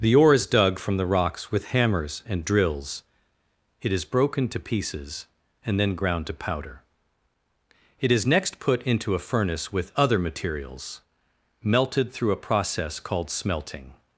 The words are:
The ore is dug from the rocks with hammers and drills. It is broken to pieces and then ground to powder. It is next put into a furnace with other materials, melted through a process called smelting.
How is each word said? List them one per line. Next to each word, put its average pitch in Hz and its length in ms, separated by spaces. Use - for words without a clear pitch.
The 113 140
ore 151 180
is 131 140
dug 95 320
from 98 180
the 92 80
rocks 90 460
with 101 160
hammers 101 580
and 90 180
drills. 80 600
It 107 100
is 90 100
broken 135 460
to - 100
pieces - 680
and 101 160
then 101 140
ground 85 320
to - 80
powder. 76 480
It 127 120
is 113 140
next 165 320
put 127 240
into 110 320
a 90 60
furnace 92 520
with 92 260
other 127 200
materials, 76 840
melted 123 480
through 110 180
a 92 60
process 90 640
called 85 280
smelting. 73 640